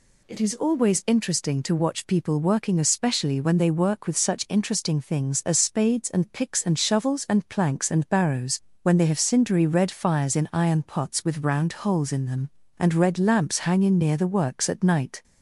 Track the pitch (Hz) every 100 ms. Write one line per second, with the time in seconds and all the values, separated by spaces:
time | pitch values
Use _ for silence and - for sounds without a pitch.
0 | _ _ _ 226 214 233 302 311 226 190
1 | - 233 - 170 - 139 - 165 160 -
2 | - 180 - 151 165 214 - 175 151 -
3 | 240 - 151 135 147 170 170 160 185 208
4 | - 156 - 180 - 196 - 202 - 151
5 | - 151 135 139 - 165 - 220 220 240
6 | - 190 170 - 262 - - 156 - 214
7 | 269 277 - 208 - - 165 139 - 160
8 | 151 190 175 131 131 - - - 180 175
9 | 165 156 - 247 240 180 160 170 190 -
10 | 190 156 139 151 151 170 170 160 - -
11 | 135 - 170 156 147 143 165 - 208 180
12 | 143 139 127 127 139 - - - 175 165
13 | 180 180 196 226 147 - 165 185 196 185
14 | 156 151 180 196 135 - - - 185 165
15 | 127 - _ _